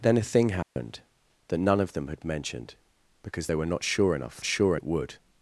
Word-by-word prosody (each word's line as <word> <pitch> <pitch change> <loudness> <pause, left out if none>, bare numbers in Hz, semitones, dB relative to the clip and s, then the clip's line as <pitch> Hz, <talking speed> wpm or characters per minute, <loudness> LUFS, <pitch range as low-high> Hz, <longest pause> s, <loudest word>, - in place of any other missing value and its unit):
Then 115 0 +6
a 115 - +3
thing 115 +1 +4
happened 90 - -6 0.5
that 85 - 0
none 100 +2 +4
of 95 -3 0
them 70 - -5
had 75 +2 -11
mentioned, 75 -6 -6 0.5
because 85 -1 -7
they 85 - +1
were 80 +1 -1
not 85 +1 -2
sure 95 -5 +3
enough 65 -3 -9
sure - - +3
it - - -4
would. - - -3
85 Hz, 210 wpm, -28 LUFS, 75-100 Hz, 0.5 s, Then